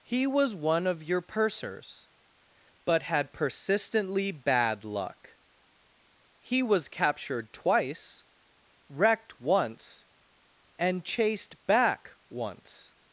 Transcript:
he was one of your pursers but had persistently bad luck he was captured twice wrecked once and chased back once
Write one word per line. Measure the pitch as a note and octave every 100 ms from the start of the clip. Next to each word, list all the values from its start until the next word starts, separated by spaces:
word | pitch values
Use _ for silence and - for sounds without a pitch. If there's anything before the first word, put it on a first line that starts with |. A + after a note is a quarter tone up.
he | - B3 C4+
was | C#4 C#4
one | F#3+ D3+ E3 F#3
of | E3
your | D#3 F3+
pursers | F3 G#3+ A3 - G#2 G2 - - - _ _ _ _ _ _ _
but | - E3
had | C#3+ D#3 C#3+
persistently | - C#3+ - - G3+ - A3 F#3+ G3 G3
bad | D#3 C#3 B2+ A#2 G#2+
luck | G#2+ G#2 F#2+ - - _ _ _ _ _ _ _ _ _ _ _
he | - B3+
was | B3 G3 D3
captured | - E3 D3 - B2 A2
twice | - E3+ A3 C3+ D#3+ - - _ _ _ _ _ _ _
wrecked | C#3 G#3+ G#3+ - -
once | B2 F#3+ A#2+ A2+ - - _ _ _ _ _ _ _ -
and | F3+ F#3
chased | - - G#3+ G#3+ - - -
back | A3 A3+ A#2 - - _
once | A#2+ A2 F2+ - - - _ _